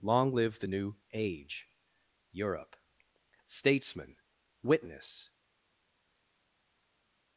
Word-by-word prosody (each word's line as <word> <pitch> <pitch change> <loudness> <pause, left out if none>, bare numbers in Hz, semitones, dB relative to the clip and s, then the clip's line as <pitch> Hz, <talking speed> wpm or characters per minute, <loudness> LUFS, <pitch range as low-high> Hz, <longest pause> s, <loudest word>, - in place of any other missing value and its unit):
Long 125 +5 +5
live 115 -2 +2
the 100 - -2
New 100 +2 -2 0.2
"Age," 90 -10 -4 0.6
"Europe," - - -4 0.7
"Statesman," 135 -1 +2 0.5
"Witness"! - - +1
110 Hz, 65 wpm, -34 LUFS, 100-125 Hz, 0.7 s, Long